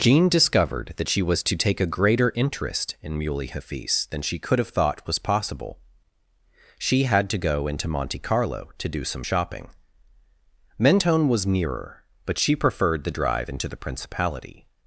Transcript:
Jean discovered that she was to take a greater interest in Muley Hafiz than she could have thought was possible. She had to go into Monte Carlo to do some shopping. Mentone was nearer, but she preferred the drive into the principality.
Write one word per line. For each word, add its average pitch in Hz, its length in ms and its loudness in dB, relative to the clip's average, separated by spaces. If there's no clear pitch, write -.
Jean 151 260 6
discovered 85 680 2
that 85 100 -2
she - 140 0
was 87 220 2
to - 120 0
take 98 240 0
a 95 60 2
greater 101 480 2
interest - 680 -4
in 78 160 -4
Muley 71 260 -2
Hafiz 67 640 -6
than 73 140 -4
she 85 160 -4
could - 180 0
have 120 120 -2
thought 78 360 0
was - 140 -4
possible. 101 580 -4
She 131 240 2
had 101 260 2
to 107 80 -2
go 76 300 0
into 73 200 -4
Monte 69 300 -2
Carlo 92 520 -2
to - 100 -6
do 71 160 -4
some 64 180 -8
shopping. 62 500 -4
Mentone 160 480 4
was 110 200 2
nearer, 76 580 -2
but 87 120 -2
she 147 160 2
preferred 87 480 2
the 80 80 -2
drive 62 400 -2
into 69 180 -6
the - 80 -8
principality. - 920 -6